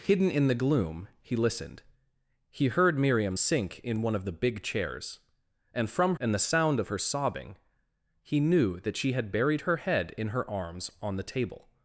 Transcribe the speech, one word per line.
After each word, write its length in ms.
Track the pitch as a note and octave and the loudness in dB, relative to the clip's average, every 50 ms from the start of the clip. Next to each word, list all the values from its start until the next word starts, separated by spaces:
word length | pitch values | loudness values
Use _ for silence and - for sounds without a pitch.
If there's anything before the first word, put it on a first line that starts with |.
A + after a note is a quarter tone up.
| - | 4
Hidden 280 | - G3+ F3+ F#3+ F#3 | 2 4 4 4 2
in 160 | - D3 C#3+ | 4 4 4
the 80 | C3+ B2 | 4 4
gloom 540 | A#2+ B2+ C3+ D3+ C3 F#2 D#2 D#2 E2+ G2 - - _ | 2 2 2 4 2 2 0 -4 -8 -10 -12 -16 _
he 140 | _ - B2 | _ -4 0
listened. 480 | A2+ A#2 A2+ - - D2+ - - - _ - - _ _ _ _ _ _ _ _ _ _ _ | 2 2 2 0 -2 -10 -12 -14 -18 _ -20 -20 _ _ _ _ _ _ _ _ _ _ _
He 200 | _ - C#3+ B2+ | _ 0 0 2
heard 280 | - E3+ F#3 F3+ D#3 | 4 4 4 4 4
Miriam 400 | C3+ C#3 C#3 B2+ A2+ G#2 F#2+ F#2 | 4 2 4 4 4 2 0 0
sink 460 | F#2 - - E3 C#3 G2+ E2+ - - | -2 0 0 0 0 0 -2 -8 -8
in 200 | - A#2+ A2+ A2 | -6 -4 -2 0
one 140 | A2 A2+ A2 | 0 0 -2
of 80 | G2+ F#2 | -2 -2
the 80 | G2 | -4
big 320 | E2 - - B2 A2 G#2 - | -4 0 -2 -2 -2 -2 -8
chairs, 560 | - - G#2+ F2+ D2 B1+ C2+ - - - - _ _ _ _ _ _ _ _ _ _ - | -4 -2 -2 -2 -2 -6 -10 -12 -14 -14 -16 _ _ _ _ _ _ _ _ _ _ -4
and 160 | B2 A2+ G#2+ | -4 -4 -2
from 260 | - - F3+ F#3 F3+ - | 0 2 2 2 2 0
and 140 | B2+ A2+ G#2 | 0 0 0
the 60 | G2 | 0
sound 400 | - - - E3 D#3+ D#3 D3 A#2 | 0 0 2 2 2 2 2 0
of 80 | G2 | 0
her 100 | - G#2 | -2 -4
sobbing, 640 | F#2+ - - - C#3+ C#3+ B2+ F#2+ - C2 - G#2 _ _ _ _ _ _ _ _ _ _ _ _ _ _ | -4 -4 -4 -4 -2 -2 -2 -2 -4 -12 -12 -16 _ _ _ _ _ _ _ _ _ _ _ _ _ _
he 160 | - D3+ D3 | -2 0 2
knew 400 | D3 D#3+ F3 F3 B2+ F#2+ E2+ F2+ | 4 4 4 4 4 2 0 -2
that 180 | - A2 G2+ | -4 -4 -4
she 140 | - - C3+ | -2 -2 0
had 200 | B2 C3 A2+ G2+ | 0 0 -4 -2
buried 300 | F#2+ G#2 B2 D3+ D#3 D3+ | -2 0 2 2 0 0
her 160 | - F#3 E3+ | 0 -2 -2
head 380 | - - F#3+ E3+ G#2+ F2 E2 - | -2 -2 -2 0 0 -2 -4 -6
in 120 | - A2 G#2+ | -6 -4 -2
her 200 | G2+ B2+ - - | -2 -4 -4 -4
arms 420 | G#2+ G2 F2+ E2 E2+ F2 - - _ _ - | -4 -6 -6 -6 -8 -10 -12 -12 _ _ -6
on 140 | G#2 G2 | -4 -4
the 120 | F#2+ F#2+ - | -4 -6 -4
table. 400 | - C3 A#2+ F#2+ - - - _ _ _ | -4 -4 -4 -4 -6 -14 -18 _ _ _